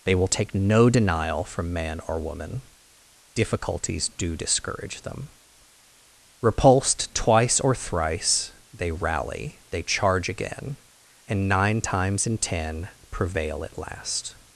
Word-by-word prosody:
They 95 - +3
will 95 +1 +2
take 105 +2 -1
no 110 +4 +6
denial 95 -10 +1
from 85 +1 -7
man 80 -1 -5
or 80 - -4
woman; 80 +10 -9 0.7
difficulties - - -2
do 85 -2 -5
discourage - - -2
them; - - -12 1.1
repulsed - - +5
twice 115 +1 +5
or 130 -1 +2
thrice, 80 -6 0 0.2
they 85 -2 -4
rally, 80 - -5
they - - -5
charge 95 -2 +2
again, 135 +9 -7 0.5
and 100 -3 -1
nine 100 +3 +2
times 100 0 0
in 115 -1 -1
ten 80 -2 -4 0.2
prevail 85 -6 -4
at - - -13
last. - - -5
95 Hz, 125 wpm, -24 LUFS, 85-110 Hz, 1.1 s, no